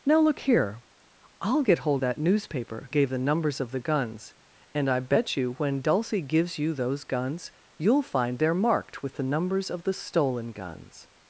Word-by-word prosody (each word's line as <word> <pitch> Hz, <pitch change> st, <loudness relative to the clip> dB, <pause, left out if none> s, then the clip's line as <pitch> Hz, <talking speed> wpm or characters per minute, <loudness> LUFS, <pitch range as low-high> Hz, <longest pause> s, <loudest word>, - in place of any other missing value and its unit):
Now 305 Hz, +2 st, +6 dB
look 310 Hz, -2 st, +4 dB
here, 120 Hz, -, +2 dB, 0.6 s
I'll 255 Hz, +9 st, +2 dB
get 200 Hz, -11 st, +4 dB
hold 145 Hz, -3 st, 0 dB
that 125 Hz, 0 st, -1 dB
newspaper 150 Hz, -, -1 dB
gave 140 Hz, -1 st, +2 dB
the 130 Hz, -, -2 dB
numbers 145 Hz, +2 st, 0 dB
of 130 Hz, -2 st, -4 dB
the 130 Hz, -, -3 dB
guns, 120 Hz, -6 st, -3 dB, 0.4 s
and 140 Hz, -2 st, +1 dB
I 125 Hz, 0 st, +2 dB
bet 130 Hz, -, +1 dB
you 125 Hz, -3 st, 0 dB
when 140 Hz, -1 st, -2 dB
Dulcie 200 Hz, +7 st, +1 dB
gives 160 Hz, +4 st, 0 dB
you 155 Hz, +2 st, 0 dB
those 135 Hz, 0 st, -3 dB
guns 130 Hz, +6 st, -4 dB, 0.3 s
you'll 235 Hz, -, +4 dB
find 125 Hz, -, -1 dB
they're 160 Hz, +1 st, +3 dB
marked 220 Hz, +6 st, 0 dB
with 140 Hz, -2 st, -7 dB
the -, -, -3 dB
numbers 180 Hz, +8 st, -1 dB
of 175 Hz, -, -5 dB
the 190 Hz, -, 0 dB
stolen 130 Hz, -11 st, -1 dB
guns." 95 Hz, -6 st, -13 dB
145 Hz, 185 wpm, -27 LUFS, 130-180 Hz, 0.6 s, Now